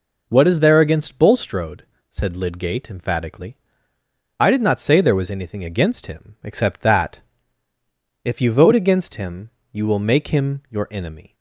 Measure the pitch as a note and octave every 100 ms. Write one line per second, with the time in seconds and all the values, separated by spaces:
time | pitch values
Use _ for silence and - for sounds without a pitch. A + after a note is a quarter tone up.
0 | _ _ _ A#2+ D#3+ E3 D3+ D#3 D3+ D#3
1 | - _ E3+ B3 - F#2+ D#2+ D#2+ _ _
2 | _ - G2 F2+ F2+ F2 F2 G#2+ - F#2
3 | - E2+ D#2+ - F2+ - _ _ _ _
4 | _ _ _ _ C#3 B3+ G#3 B2+ - D#3+
5 | D#3+ F#2+ F#2 G2 F2+ G2+ E2+ F2 F#3+ B3
6 | - D#2+ - - G#2+ - G#2 - A2+ G2+
7 | D#2+ - _ _ _ _ _ _ _ _
8 | _ _ - - B2 A2+ E3+ A#3 F#3 F#3
9 | - - F#2 F2 A2 _ _ G#2 G#2+ G#2
10 | G#2 C#3+ - D3+ C#3 C#3 _ G#2+ G#2 G#2
11 | E2+ D#2+ - _